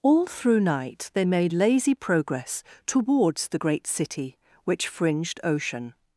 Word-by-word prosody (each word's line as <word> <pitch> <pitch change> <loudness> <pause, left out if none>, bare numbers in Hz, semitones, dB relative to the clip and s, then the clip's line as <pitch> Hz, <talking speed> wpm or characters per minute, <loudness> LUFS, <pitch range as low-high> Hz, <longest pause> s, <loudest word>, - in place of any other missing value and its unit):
All 310 +6 +6
through 235 -10 +2
night 140 -9 -2
they 195 -2 +1
made 175 -1 +2
lazy 245 +10 +4
progress 155 - -2 0.2
towards 255 - +2
the 165 - -2
great 155 -2 -2
city 145 -5 -4 0.3
which 180 - 0
fringed 165 0 -2
ocean. 135 -7 -3
170 Hz, 135 wpm, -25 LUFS, 150-225 Hz, 0.3 s, All